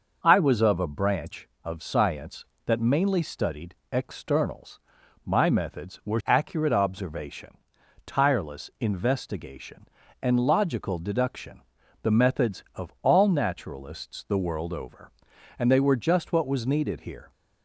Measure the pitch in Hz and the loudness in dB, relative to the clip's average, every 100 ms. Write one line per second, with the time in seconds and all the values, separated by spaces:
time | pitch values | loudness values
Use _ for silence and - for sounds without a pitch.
0 | _ _ 170 196 147 113 110 90 87 73 | _ _ 6 6 6 6 4 4 -2 0
1 | 98 95 78 - - _ 85 85 - 127 | 0 0 -4 -14 -20 _ -8 -8 -2 2
2 | 104 76 71 - - _ - 117 117 147 | 2 0 -10 -14 -20 _ -4 0 2 2
3 | 202 190 160 - 95 82 87 _ _ 123 | 2 -2 -4 -4 -4 -4 -12 _ _ -6
4 | - - - 160 127 - - - _ _ | -6 -16 -2 0 0 -4 -16 -20 _ _
5 | _ _ - 98 165 113 82 - 87 - | _ _ -2 2 2 2 -2 -8 -12 -12
6 | 104 110 - 127 - 160 151 113 98 92 | -4 -4 2 0 0 -4 0 2 0 -2
7 | 90 80 - - - _ _ _ _ _ | -6 -6 -8 -12 -18 _ _ _ _ _
8 | - - 143 123 76 73 - _ 110 95 | -8 0 2 2 -2 -10 -14 _ -2 0
9 | 117 131 - 92 73 67 - - - _ | 0 -2 -4 -10 -10 -14 -18 -20 -20 _
10 | _ _ 123 123 127 175 196 117 - 90 | _ _ 0 2 2 2 0 -4 -4 -4
11 | 90 101 127 - - - _ _ _ _ | -2 -2 -2 -6 -18 -18 _ _ _ _
12 | 110 110 127 - 117 98 _ - 87 _ | 2 4 4 2 -2 -2 _ -10 -10 _
13 | 127 170 208 160 104 85 - 69 69 80 | 2 4 4 2 0 -4 -10 -10 -10 -12
14 | - - - 101 87 80 82 82 64 - | -14 -18 -2 -2 0 -2 -4 -6 -8 -14
15 | - _ _ _ - - 123 131 139 131 | -20 _ _ _ -20 -2 4 4 4 2
16 | - 175 - 165 135 135 117 147 135 78 | 2 0 2 -2 0 -2 0 0 -2 -4
17 | - 65 - _ _ _ | -8 -12 -16 _ _ _